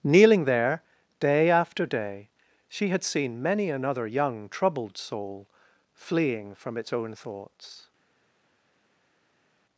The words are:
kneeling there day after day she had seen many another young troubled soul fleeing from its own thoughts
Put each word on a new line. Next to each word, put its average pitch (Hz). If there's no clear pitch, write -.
kneeling 185
there 127
day 151
after 170
day 104
she -
had 180
seen 127
many 196
another 131
young 117
troubled 131
soul 101
fleeing 117
from 117
its -
own 113
thoughts -